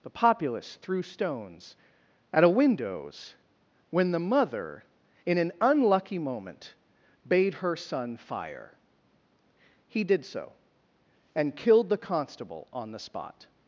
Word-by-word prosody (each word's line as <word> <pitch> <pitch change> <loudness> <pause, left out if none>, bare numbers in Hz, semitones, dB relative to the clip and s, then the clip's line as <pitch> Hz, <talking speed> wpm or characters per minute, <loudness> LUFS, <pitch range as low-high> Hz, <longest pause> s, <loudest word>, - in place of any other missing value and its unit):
The - - -13
populace 200 - +1
threw 185 0 -4
stones 170 - -7 0.6
at 160 - +6
a 175 - +10
windows, 180 - 0 0.5
when 180 +2 +2
the 170 - 0
mother, 280 - -1 0.4
in 175 0 +2
an 170 0 +1
unlucky 205 -7 +4
moment, 120 - -9 0.5
bade 185 +1 +3
her 175 -2 -2
son 125 -8 -6
fire: - - -10 1.1
he 220 - -2
did 195 -1 +2
so, - - -11 0.8
and 150 -3 0
killed 225 0 +5
the 210 - +2
constable 165 -9 -6
on 110 - -9
the 110 - -12
spot. - - -12
180 Hz, 125 wpm, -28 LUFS, 150-205 Hz, 1.1 s, a